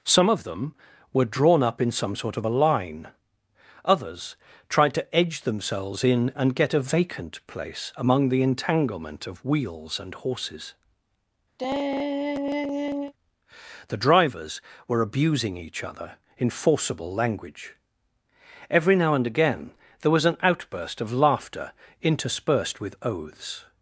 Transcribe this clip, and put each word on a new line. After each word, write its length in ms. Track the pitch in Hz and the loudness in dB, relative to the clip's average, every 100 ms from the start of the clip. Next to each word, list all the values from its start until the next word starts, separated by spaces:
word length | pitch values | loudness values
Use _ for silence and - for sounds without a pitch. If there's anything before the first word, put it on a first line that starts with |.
Some 260 | - 180 185 | 4 4 6
of 140 | 214 | 2
them 320 | - 82 143 - - - _ | -2 -6 -8 -8 -20 -20 _
were 120 | 131 | 0
drawn 360 | 120 127 151 165 | 0 4 6 6
up 180 | 120 - | 4 2
in 120 | 120 | -2
some 240 | - 101 | 0 -4
sort 220 | 104 113 113 | -4 -4 -4
of 80 | |
a 60 | 110 | -2
line. 600 | 123 156 131 87 78 71 _ _ _ _ _ _ - | 2 2 2 -4 -12 -16 _ _ _ _ _ _ -8
Others 520 | - 185 95 87 - - _ - _ | 0 0 0 -12 -14 -16 _ -20 _
tried 260 | - 147 | 2 2
to 200 | 147 - | 2 0
edge 280 | 165 175 151 | 0 0 -2
themselves 640 | - 107 - 101 98 101 | -4 -4 -4 -4 -4 0
in 260 | 127 123 123 | 2 4 0
and 200 | - 135 | 0 0
get 200 | 131 147 | 2 2
a 60 | 151 | 2
vacant 640 | 131 165 180 - 85 - - | 0 0 0 -4 -12 -14 -14
place 460 | - 78 - - - | -10 -8 -10 -12 -2
among 320 | 120 131 135 | 2 4 4
the 140 | 131 | 2
entanglement 840 | 131 131 - 165 131 90 78 78 - | 2 0 0 2 0 -2 -8 -10 -12
of 180 | 92 | -10
wheels 540 | 123 151 107 82 78 - | -2 -2 -2 -8 -10 -10
and 140 | 95 | -10
horses. 600 | - 131 123 - 76 - _ _ _ _ _ _ _ _ _ 254 285 277 269 285 277 285 285 277 294 285 285 285 285 285 _ _ _ _ - - - - | -8 -6 -6 -8 -12 -16 _ _ _ _ _ _ _ _ _ -4 -2 -2 -2 -2 -2 -4 -4 -2 -2 -4 -4 -4 -4 -6 _ _ _ _ -20 -20 -20 -10
The 80 | 110 | -2
drivers 640 | 117 180 156 85 78 - - - - | 4 6 4 -2 -12 -14 -16 -20 -2
were 140 | 117 | 0
abusing 560 | 110 135 156 143 107 87 | 0 2 2 2 -2 -6
each 260 | 82 - | -10 -10
other 320 | - - 85 - _ _ | -10 -10 -14 -14 _ _
in 120 | 120 | -2
forcible 640 | - - 147 - 95 85 | 2 2 2 0 -6 -4
language. 640 | 98 117 98 85 - - - _ _ _ _ _ _ - - - | -2 -2 -2 -8 -16 -20 -20 _ _ _ _ _ _ -20 -20 0
Every 260 | 165 165 | 2 6
now 180 | 190 165 | 4 4
and 140 | 143 120 | 4 2
again 440 | 110 160 87 - _ _ _ | 2 2 0 -8 _ _ _
there 100 | 151 | 2
was 140 | 160 | 4
an 120 | 160 156 | 4 4
outburst 580 | 185 175 - 90 85 - | 2 0 -4 -8 -8 -8
of 140 | 110 | -4
laughter 600 | 123 147 123 - - - _ - _ | 4 4 4 -4 -10 -10 _ -20 _
interspersed 800 | 165 156 - - - 131 82 - | -2 0 -2 -4 0 0 0 -6
with 140 | 101 - | -8 -6
oaths. 640 | 123 92 76 - - - - _ | -6 -6 -10 -14 -14 -14 -18 _